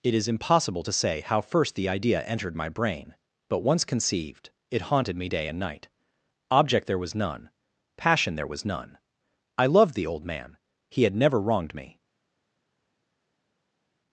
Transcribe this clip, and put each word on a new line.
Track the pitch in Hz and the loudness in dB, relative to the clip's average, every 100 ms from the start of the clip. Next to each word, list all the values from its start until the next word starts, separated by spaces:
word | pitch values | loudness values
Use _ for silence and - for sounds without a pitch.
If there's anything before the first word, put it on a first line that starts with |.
It | 127 | 2
is | 110 104 | 2 0
impossible | 113 - 165 - 87 | -4 2 2 2 -4
to | 82 | -4
say | - 101 78 | -2 0 -2
how | - 107 | 0 -2
first | - 170 135 - | 2 0 2 0
the | 92 | -2
idea | 98 120 87 | 0 2 0
entered | - 110 95 82 | 0 -4 -4 -4
my | 80 | -6
brain; | 80 113 76 - - _ _ _ | -2 -2 -2 -10 -20 _ _ _
but | 92 | 0
once | 107 165 | 2 0
conceived, | - 120 - 95 76 - - _ _ | 0 -2 0 -2 -4 -12 -20 _ _
it | 117 | -4
haunted | - 139 117 90 | 0 0 0 -4
me | |
day | 90 90 78 | -4 -2 -4
and | 85 | -4
night. | 95 73 - _ _ _ _ _ _ | -6 -8 -18 _ _ _ _ _ _
Object | 131 151 113 - | 2 4 0 0
there | 95 | -4
was | 90 107 | -2 -4
none. | 95 69 - _ _ _ _ - | -4 -6 -14 _ _ _ _ -4
Passion | 170 165 - 78 | 0 2 0 -4
there | 73 | -6
was | 76 101 | -6 -6
none. | 80 62 67 _ _ _ _ _ - | -6 -10 -20 _ _ _ _ _ 0
I | 127 | 4
loved | 180 208 | 6 4
the | 110 80 | 2 -4
old | 80 85 | -4 -6
man. | 78 62 - _ _ _ | -10 -10 -20 _ _ _
He | - | 2
had | 110 101 | 2 4
never | 147 123 | 4 4
wronged | 101 107 78 | 2 0 -2
me. | 73 65 _ _ _ _ _ _ _ _ _ _ _ _ _ _ _ _ _ _ _ _ _ _ | -10 -14 _ _ _ _ _ _ _ _ _ _ _ _ _ _ _ _ _ _ _ _ _ _